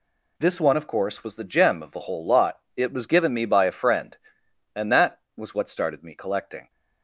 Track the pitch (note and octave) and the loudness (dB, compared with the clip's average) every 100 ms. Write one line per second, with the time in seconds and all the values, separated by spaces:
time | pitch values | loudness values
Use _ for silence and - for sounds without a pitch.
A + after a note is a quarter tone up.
0 | _ _ _ _ E3 F3+ D3+ C#3+ - A2+ | _ _ _ _ -2 2 2 2 -2 -2
1 | G2+ - A2 G#2+ G2 D#3 F3 F2 D2+ F2+ | -2 -4 -12 -10 -4 2 2 2 -8 -12
2 | - F2 E2+ B2 F2 - _ - B2 C3 | -8 -6 2 4 4 -2 _ -4 -4 -4
3 | A2+ E3 D#3+ A#2+ A2+ G2+ F#2+ - B2 G2 | 0 0 2 -2 2 4 4 2 0 0
4 | C2 - _ _ _ _ _ G#2 G#2+ B2+ | -4 -20 _ _ _ _ _ -8 0 2
5 | F3 _ _ - G#2+ G#2 G2+ - E2 D2+ | 2 _ _ -16 -6 -6 -4 -4 -4 -6
6 | E2 D2+ F#2+ G2 - - _ _ _ _ | -16 -12 -4 -6 -6 -16 _ _ _ _